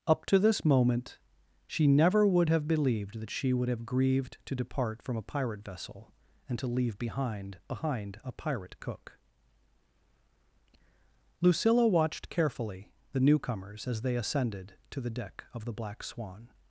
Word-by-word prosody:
Up 160 - +3
to 195 - +5
this 215 -1 +3
moment 125 -4 +3 0.5
she 155 - +2
never 175 +9 +6
would 175 -4 +4
have 160 -2 +2
believed 120 -10 0
that 110 -1 -8
she 130 +2 0
would 125 0 +1
have 115 -2 -3
grieved 130 +1 +1
to 135 - -4
depart 125 -2 -3
from 125 - -4
a 110 - -3
pirate 115 -3 -4
vessel 95 -4 -11 0.4
and 120 - -2
to 130 - -3
leave 120 -3 -1
behind 110 -5 -4
behind 105 -10 -4
a 130 - -5
pirate 120 -10 -6
cook. - - -10 2.2
Lucilla 225 +7 +5
watched 160 -6 +1
carefully 115 - -2 0.2
the 135 - 0
newcomers 120 -7 +1
as 120 -3 -2
they 125 0 -1
ascended 110 -6 -2 0.2
to - - -6
the 120 -2 -4
deck 120 +1 -9
of 115 -3 -9
the 120 - -5
Black 105 0 -8
Swan. 115 +2 -10
125 Hz, 155 wpm, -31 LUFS, 110-150 Hz, 2.2 s, never